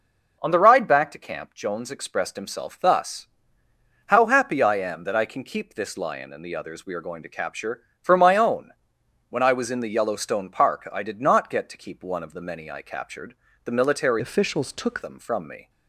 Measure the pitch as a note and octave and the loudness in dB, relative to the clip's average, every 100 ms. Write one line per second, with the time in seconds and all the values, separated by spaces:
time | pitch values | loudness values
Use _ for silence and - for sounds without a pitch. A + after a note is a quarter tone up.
0 | _ _ _ _ D3+ E3+ G#3 C4 G3 C#3+ | _ _ _ _ 0 6 8 8 6 4
1 | D3+ - - D2 D2+ - G#2+ G#2+ B2 C3+ | 4 -8 -12 -12 -12 -6 -4 -4 -8 -12
2 | - G#2 F2+ - G2 - C2 - F3+ C3+ | -6 -4 -4 -6 -10 -10 -10 0 2 2
3 | - - - _ _ _ _ _ _ _ | -2 -14 -16 _ _ _ _ _ _ _
4 | - G#3+ A3+ C4+ C4 C#3+ A2 G2+ F#2 E2 | 2 4 6 4 2 2 4 4 -2 -6
5 | F2 G#2+ A2 C3+ C3 A3 - - G2 - | -2 -2 -2 -6 -8 -10 -8 -8 -8 -6
6 | E2+ C#2 C2+ D2 F2 E2 D#2 D#2+ - F2 | -6 -8 -12 -14 -8 -8 -8 -14 -10 -10
7 | F2 E2 D2+ - E2 - A2 B2 _ _ | -10 -12 -14 -8 -8 -6 -8 -8 _ _
8 | - F3+ F3+ G3 A3+ G2+ - _ _ _ | 2 6 6 6 2 -2 -8 _ _ _
9 | _ _ _ A#2+ C3 B2+ A#2 B2 A2+ A2 | _ _ _ 2 2 2 -2 -4 -2 0
10 | G#2+ G#2 - A2 F#2+ - C3+ D2 - G2 | 0 -2 -4 -4 -4 2 2 2 -8 -10
11 | G#2 G#2 C#3+ G#3+ - A#2 - - - E2+ | -8 -4 2 2 0 -6 -6 -16 -18 -14
12 | F2+ F2+ D#2+ E2+ F2 E2 D#2 C#2+ - C#2 | -8 -8 -8 -12 -12 -12 -12 -14 -10 -12
13 | - - F#2+ _ _ _ - A#2+ C3+ C#3 | -10 -14 -16 _ _ _ -4 0 0 0
14 | C#3 A2+ C3 - G3 E3 C3 - - - | 0 -2 -2 -2 -2 -2 -6 -6 -8 -8
15 | D2 C2+ - A2 D2+ A#1+ _ _ | -16 -16 -6 -6 -6 -16 _ _